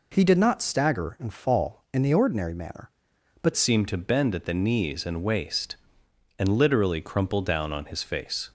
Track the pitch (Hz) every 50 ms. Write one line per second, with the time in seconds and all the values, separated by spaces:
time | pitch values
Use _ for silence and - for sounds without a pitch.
0 | _ _ - 196 190 175 185 175 208 233 - - - - - 135 139 156 139 92
1 | 85 76 - _ 127 113 - - - 127 127 104 78 67 - _ _ _ - 131
2 | 131 139 147 185 254 262 143 104 87 82 85 85 85 - - - - _ _ _
3 | _ _ _ _ _ _ _ _ - 165 - - - - 117 110 104 104 104 90
4 | 92 - 120 139 147 123 92 85 - 85 85 90 95 110 120 117 92 76 69 80
5 | - 87 85 82 90 107 110 98 76 - - - - - - _ _ _ _ _
6 | _ _ _ _ _ _ _ - - 98 101 117 143 151 139 113 101 92 85 80
7 | 76 - - 101 98 95 104 101 92 90 85 78 78 76 76 73 73 - 85 -
8 | - - 80 73 - - - - - -